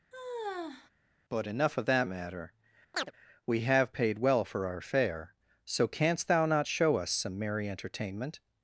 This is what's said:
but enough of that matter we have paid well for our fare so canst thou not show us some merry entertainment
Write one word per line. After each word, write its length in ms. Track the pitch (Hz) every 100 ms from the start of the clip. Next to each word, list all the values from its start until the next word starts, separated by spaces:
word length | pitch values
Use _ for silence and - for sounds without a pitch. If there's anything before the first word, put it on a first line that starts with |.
| _ 508 508 480 427 359 330 262 _ _ _ _ _
but 180 | 113 107
enough 300 | 110 151 -
of 80 | 113
that 200 | 131 117
matter 460 | 92 87 90 82 _ _ _ _ - - - - _ -
we 160 | 117
have 320 | 120 135 131
paid 240 | - 117 107
well 260 | 127 127
for 220 | 98 104 95
our 160 | 90
fare 520 | - 139 113 80 80 _ _ _
so 240 | - - 117
canst 400 | - 156 170 -
thou 180 | 170 160
not 220 | 156 147
show 300 | - 160 113
us 140 | 90
some 280 | - 98 95
merry 300 | 107 107 104
entertainment 720 | 98 101 - 101 101 135 - _ _